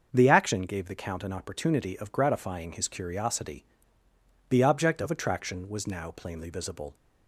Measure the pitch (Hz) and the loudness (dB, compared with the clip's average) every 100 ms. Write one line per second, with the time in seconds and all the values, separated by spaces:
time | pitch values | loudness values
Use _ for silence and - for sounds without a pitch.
0 | _ 127 127 170 - 101 92 101 92 98 | _ 6 8 8 6 -4 -2 -6 -6 -8
1 | - 92 98 95 - - 165 147 95 92 | -6 -6 -6 -8 -8 -2 0 0 -2 -8
2 | 107 - 139 113 101 90 85 87 - - | -6 0 2 0 -4 -8 -8 -6 -8 -6
3 | 87 92 113 - - 73 _ _ _ _ | -6 -4 -4 -4 -8 -12 _ _ _ _
4 | _ _ _ _ _ 127 131 143 160 156 | _ _ _ _ _ 6 6 6 2 0
5 | 101 165 - 87 - 92 92 104 104 90 | -4 -2 -2 -2 -4 -8 -8 -6 -6 -6
6 | 82 - 92 82 82 87 80 - 73 - | -8 -10 -10 -10 -8 -8 -8 -8 -12 -14
7 | _ _ | _ _